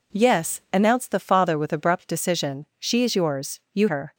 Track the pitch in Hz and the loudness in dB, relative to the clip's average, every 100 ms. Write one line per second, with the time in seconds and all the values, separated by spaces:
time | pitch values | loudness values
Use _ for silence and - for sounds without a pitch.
0 | _ 196 240 190 160 - _ 190 208 247 | _ 2 2 2 -2 -10 _ 2 2 2
1 | - 196 - 185 175 151 156 156 170 180 | -2 -6 2 2 2 0 -2 -2 0 -2
2 | - 165 - 170 147 139 151 _ - 240 | -4 -6 -2 -2 -4 -8 -14 _ -2 0
3 | 240 202 165 139 143 - _ 196 208 147 | 0 0 0 -2 -8 -12 _ -2 0 0
4 | 147 | -6